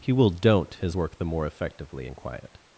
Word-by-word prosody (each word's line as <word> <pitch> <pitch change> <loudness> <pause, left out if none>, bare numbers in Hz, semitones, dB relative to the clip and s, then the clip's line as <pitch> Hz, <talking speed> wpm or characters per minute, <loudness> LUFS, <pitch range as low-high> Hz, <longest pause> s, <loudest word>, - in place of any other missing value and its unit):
He - - -1
will 130 -5 +5
don't 95 +1 +3
his 90 -1 -5
work 85 -4 -4
the 90 - -5
more 80 -2 -3
effectively 65 -3 -9
in 65 +1 -12
quiet." - - -13
85 Hz, 215 wpm, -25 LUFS, 80-100 Hz, -, will